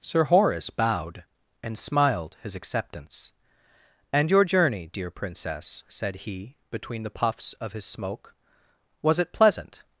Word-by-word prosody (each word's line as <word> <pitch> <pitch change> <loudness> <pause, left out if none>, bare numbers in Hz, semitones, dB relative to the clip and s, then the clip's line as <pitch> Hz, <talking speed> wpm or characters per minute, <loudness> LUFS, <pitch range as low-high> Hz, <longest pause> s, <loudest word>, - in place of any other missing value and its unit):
Sir 165 -1 +3
Horace 180 +6 +4
bowed, 110 -8 -2 0.4
and 110 -1 -7
smiled 135 - +2
his - - -6
acceptance. 70 - -4 0.8
"And 145 +4 +3
your 195 +1 +8
journey, 160 - +2
dear 90 +1 -7
Princess," 90 0 -3
said 95 -1 -4
he, 105 +6 -10
between 115 -2 -7
the 110 -1 -8
puffs 115 -1 -2
of 110 -3 -7
his 110 -2 -1
smoke, - - -4 0.7
"was 160 +2 +4
it 175 - 0
pleasant?" 220 -1 +3
115 Hz, 140 wpm, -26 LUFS, 100-160 Hz, 0.8 s, your